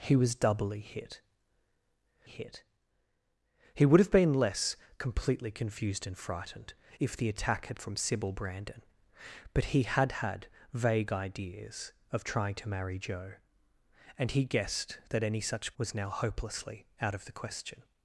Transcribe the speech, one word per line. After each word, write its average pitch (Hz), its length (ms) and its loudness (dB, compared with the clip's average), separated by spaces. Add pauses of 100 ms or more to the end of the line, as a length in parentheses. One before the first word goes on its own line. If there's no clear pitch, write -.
He - 140 6
was 123 180 6
doubly 104 460 2
hit - 420 -12 (1000)
hit. - 400 -16 (1080)
He 143 140 6
would 156 140 10
have 202 100 6
been 180 240 8
less 123 420 2 (220)
completely 127 540 -2
confused 104 520 -4
and 92 140 -8
frightened - 560 -10 (240)
if - 160 0
the 117 140 0
attack 107 380 0
had - 160 -8
from 101 180 -8
Sybil 101 340 -2
Brandon; 95 520 -8 (720)
but - 220 2
he 135 80 6
had 135 300 2 (100)
had 98 240 -6 (260)
vague 113 380 2
ideas 98 800 -6 (200)
of 113 100 -2
trying 101 320 -2
to - 140 -8
marry 95 280 -4
Joe, 95 360 -8 (840)
and 123 140 0
he 135 140 2
guessed - 640 -2
that 113 160 0
any 107 160 0
such - 380 -6
was 113 160 -4
now 98 160 -4
hopelessly - 760 -4 (140)
out 104 140 0
of 95 120 -10
the - 60 -14
question. - 520 -10 (200)